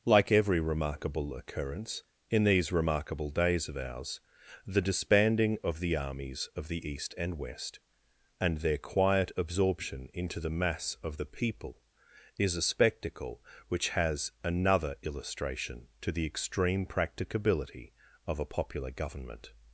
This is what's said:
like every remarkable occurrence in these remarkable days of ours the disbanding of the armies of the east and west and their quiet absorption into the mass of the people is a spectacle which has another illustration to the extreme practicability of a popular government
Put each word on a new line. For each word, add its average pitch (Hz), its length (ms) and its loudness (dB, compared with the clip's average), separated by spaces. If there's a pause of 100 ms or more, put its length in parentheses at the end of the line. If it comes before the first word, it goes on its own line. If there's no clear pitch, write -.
like 104 260 6
every 104 280 6
remarkable 76 760 -2
occurrence 73 640 -6 (300)
in 107 120 4
these 98 280 6
remarkable 78 580 0
days 85 400 2
of 71 80 -8
ours 65 420 -8 (460)
the 98 160 2
disbanding 107 840 4
of 82 160 -2
the 85 160 0
armies 69 600 -6
of 76 140 -8
the 82 180 -4
east 71 320 -8
and 87 200 -4
west - 420 -10 (600)
and 85 200 2
their 78 180 2
quiet 95 580 2
absorption 87 760 0
into 87 260 -4
the 78 100 -2
mass 82 540 -2
of 76 140 -6
the 76 80 -4
people - 560 -6 (560)
is 92 180 0
a 85 60 -2
spectacle - 840 0 (240)
which - 220 -2
has 80 420 -2 (100)
another 87 600 2
illustration 67 840 -6 (120)
to - 120 -4
the 80 140 -2
extreme 92 600 0
practicability 90 1040 -2 (340)
of 78 140 -2
a 73 60 -2
popular 67 460 -4
government 64 600 -8 (220)